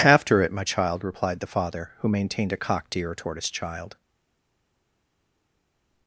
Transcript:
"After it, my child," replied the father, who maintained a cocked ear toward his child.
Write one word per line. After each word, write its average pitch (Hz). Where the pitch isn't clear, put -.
"After 139
it, 85
my 98
child," 92
replied 92
the 95
father, 87
who 113
maintained 98
a 98
cocked -
ear 85
toward 85
his 80
child. 85